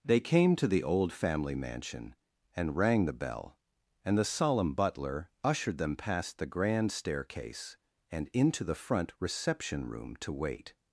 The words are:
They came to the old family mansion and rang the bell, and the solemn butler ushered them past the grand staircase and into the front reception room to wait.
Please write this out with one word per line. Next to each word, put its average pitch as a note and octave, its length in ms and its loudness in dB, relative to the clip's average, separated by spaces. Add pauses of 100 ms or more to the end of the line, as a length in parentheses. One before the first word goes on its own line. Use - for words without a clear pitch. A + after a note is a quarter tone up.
They A#2+ 160 6
came F3 360 6
to D3 120 2
the F#2 160 4
old F2 300 2
family D2+ 400 0
mansion B1 600 -8 (400)
and D#2+ 200 -2
rang G#2 300 4
the B1+ 160 -4
bell, A1+ 380 -8 (440)
and G2+ 140 2
the G#2+ 60 4
solemn A2+ 500 2
butler D2+ 560 -2 (140)
ushered B2+ 340 0
them D2+ 160 0
past F2 440 -4
the - 80 -4
grand G#2+ 440 0
staircase C#2 880 -8 (340)
and D#2 220 -6
into C3 320 2
the E2 140 -2
front F#2 400 -2
reception E2+ 680 -4
room A1+ 340 -10
to - 120 -8
wait. C#2+ 400 -6 (200)